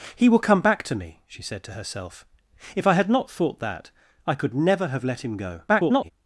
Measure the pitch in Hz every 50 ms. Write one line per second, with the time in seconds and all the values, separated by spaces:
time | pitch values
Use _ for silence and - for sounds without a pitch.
0 | - - - - 233 247 226 220 - - 208 190 - 208 214 - - - 135 104
1 | 90 80 - _ _ _ - - - - 110 98 - - 101 107 98 - - 98
2 | 92 90 - - - _ _ _ _ _ _ _ - - - 196 180 202 180 180
3 | 196 190 240 262 - - - - 180 139 - _ 120 107 92 80 - - _ _
4 | _ _ _ _ _ - 147 - - 107 110 135 160 180 196 180 190 147 127 127
5 | 120 131 123 - - 120 110 98 101 92 87 85 _ - 208 214 180 151 123 277
6 | - - _ _ _